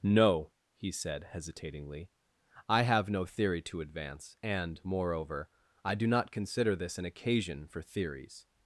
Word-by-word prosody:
"No," 100 -6 +7 0.2
he - - -4
said - - -4
hesitatingly; 75 +4 -9 0.6
"I 110 +1 +7
have 110 -4 +5
no 95 -3 0
theory 95 -4 +1
to 85 +1 -6
advance, 75 -1 -9
and, 95 -7 -2
moreover, 90 -5 -2 0.4
I 95 - +2
do 110 +3 +1
not 120 +1 +4
consider 105 +1 +1
this 90 -1 -5
an 90 - -4
occasion 90 - 0
for 85 -1 -9
theories. 85 -7 -6
90 Hz, 145 wpm, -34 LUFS, 80-105 Hz, 0.6 s, No